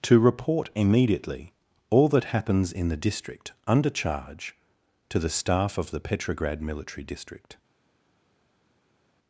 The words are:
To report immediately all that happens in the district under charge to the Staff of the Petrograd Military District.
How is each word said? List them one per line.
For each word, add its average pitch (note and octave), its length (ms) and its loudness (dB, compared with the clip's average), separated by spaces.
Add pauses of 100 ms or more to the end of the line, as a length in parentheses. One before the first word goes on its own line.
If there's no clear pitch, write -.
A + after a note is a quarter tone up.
To A#2+ 160 8
report B2+ 540 2
immediately G2 800 2 (380)
all C3+ 180 6
that C3+ 240 0
happens F#2+ 380 0
in F2 160 -2
the D#2+ 100 -2
district - 540 -6 (160)
under C3+ 240 2
charge D2 640 -6 (540)
to - 100 0
the D#2+ 100 0
Staff F#2 480 -2
of E2+ 140 -6
the D2+ 80 -6
Petrograd D#2 600 -4
Military D2+ 440 -8
District. - 540 -14 (1700)